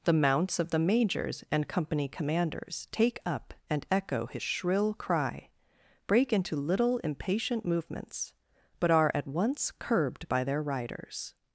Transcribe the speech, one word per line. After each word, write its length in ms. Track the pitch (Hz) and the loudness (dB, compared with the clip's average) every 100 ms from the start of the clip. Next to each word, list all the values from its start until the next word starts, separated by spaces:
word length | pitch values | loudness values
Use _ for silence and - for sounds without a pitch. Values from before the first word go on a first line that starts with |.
The 80 | - | 4
mounts 440 | 160 143 135 185 - | 4 4 4 2 0
of 140 | 160 | 0
the 80 | 160 | 2
majors 640 | 165 233 226 - - - - | 4 4 4 2 -2 -6 -2
and 160 | 151 151 | -2 0
company 400 | - 156 151 139 | -2 0 -2 -2
commanders 800 | - 147 165 170 - - - - | -2 0 0 0 -2 -10 -12 -10
take 280 | - 240 - | 0 0 0
up 280 | 185 135 - - _ | -4 -4 -6 -20 _
and 160 | 151 - | -4 0
echo 360 | 196 - 117 104 | -2 0 -2 -2
his 140 | 120 | -6
shrill 520 | - - 175 190 214 | -6 -4 0 2 0
cry, 560 | 214 - 165 135 135 - _ _ _ _ _ | -2 -2 0 0 -6 -16 _ _ _ _ _
break 260 | - 208 262 | 2 2 4
into 240 | 202 185 | 0 0
little 440 | 147 143 196 240 247 | -2 0 2 2 0
impatient 680 | 151 143 - 208 - 233 | -2 -4 -2 -2 -2 -4
movements, 720 | 175 170 - - - - - _ _ _ _ _ | -2 -2 -2 -10 -10 -10 -12 _ _ _ _ _
but 120 | 170 | 4
are 200 | 165 156 | 4 4
at 120 | 143 139 | 2 -2
once 460 | 147 220 294 - - | -2 0 -2 -6 -8
curbed 500 | - 220 139 - - | 0 2 2 -4 -2
by 160 | 127 | -2
their 180 | 127 143 | 0 -2
riders. 720 | 147 135 120 - - - - _ _ | -2 -4 -4 -8 -12 -12 -14 _ _